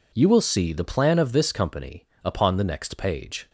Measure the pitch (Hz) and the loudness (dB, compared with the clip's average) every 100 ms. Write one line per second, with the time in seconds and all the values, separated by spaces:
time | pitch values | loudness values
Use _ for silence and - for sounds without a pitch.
0 | _ 113 175 226 - - 85 76 85 - | _ 2 6 6 4 -2 -2 -2 -4 2
1 | 143 170 139 131 156 - 87 73 65 - | 2 4 2 0 0 -2 -4 -4 -12 -16
2 | _ _ 95 - 98 92 98 76 - - | _ _ -8 0 0 2 -2 -4 -10 -6
3 | 95 76 - - - | -6 -6 -8 -14 -12